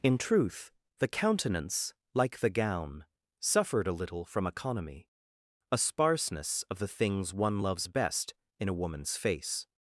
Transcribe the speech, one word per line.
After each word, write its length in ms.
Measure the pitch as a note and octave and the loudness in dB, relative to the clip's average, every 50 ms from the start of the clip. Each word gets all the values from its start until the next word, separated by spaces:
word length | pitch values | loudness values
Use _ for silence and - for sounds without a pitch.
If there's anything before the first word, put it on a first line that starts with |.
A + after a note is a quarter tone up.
| - | 6
In 140 | C3+ C3 | 6 4
truth, 540 | B2 - - A#3 G3+ C3 F2 - - - - _ _ _ _ _ | 4 4 4 4 6 6 4 0 -8 -16 -18 _ _ _ _ _
the 100 | _ C3+ | _ -2
countenance, 840 | C3+ - - G3+ A3 A3 F#3+ - B2+ F#2+ E2 D2 - - - - - - _ _ _ _ | -2 0 0 2 2 2 2 2 0 0 0 -2 -2 -4 -4 -4 -4 -8 _ _ _ _
like 240 | B2+ B2+ B2+ - - | 2 2 2 2 0
the 100 | - A2 | 0 0
gown, 560 | F2+ A2+ A2 G#2+ F#2+ F2 D#2+ D2 C#2+ D2+ D2+ _ _ _ _ _ _ _ | 2 2 0 0 0 -2 -4 -6 -8 -12 -14 _ _ _ _ _ _ _
suffered 480 | - - - G#3 G3+ - - A2+ F2+ | -2 2 2 2 2 4 0 2 2
a 60 | F#2+ F2 | 2 0
little 320 | E2 F2+ E2+ F2 F2 E2+ | -2 -4 -6 -6 -8 -8
from 220 | - - G#2+ F#2 | -4 -2 0 0
economy, 600 | F2 - - - C3 B2 G#2 E2 D2+ C#2 - - _ _ _ _ _ _ _ _ _ _ _ _ _ | 0 -2 -4 -4 -4 -2 -2 -4 -6 -10 -14 -18 _ _ _ _ _ _ _ _ _ _ _ _ _
a 60 | B2+ | 0
sparseness 880 | A2+ - - _ - D#3 D#3+ E3 D#3 - - F#2 D2+ C#2+ - - - - _ | 0 0 0 _ 2 4 4 4 2 0 -4 -4 -6 -4 -4 -4 -4 -4 _
of 80 | F#2+ F#2 | -4 -4
the 80 | G#2 | -4
things 480 | G2 - - A2+ G#2 G2 G2 F#2+ F2 F#2+ | -6 0 0 0 2 2 0 -2 -4 -2
one 240 | G2 G#2+ G#2+ G#2 G2+ | 0 0 0 2 0
loves 280 | G2 F#2+ F#2 F2 - | 0 0 0 -2 -4
best 460 | F2+ - C3 A2+ E2 - - - - - _ _ _ _ _ | -4 -2 0 0 0 0 -2 -6 -6 -10 _ _ _ _ _
in 120 | G#2+ F#2+ | -2 -2
a 40 | F#2 | 0
woman's 440 | F2 F2+ E2+ D#2 D2 C#2+ - - - | 0 -2 -4 -4 -6 -6 -6 -6 -2
face. 480 | - A2 F2 C#2+ - - - - - _ _ _ | 0 0 0 0 -4 -8 -8 -8 -8 _ _ _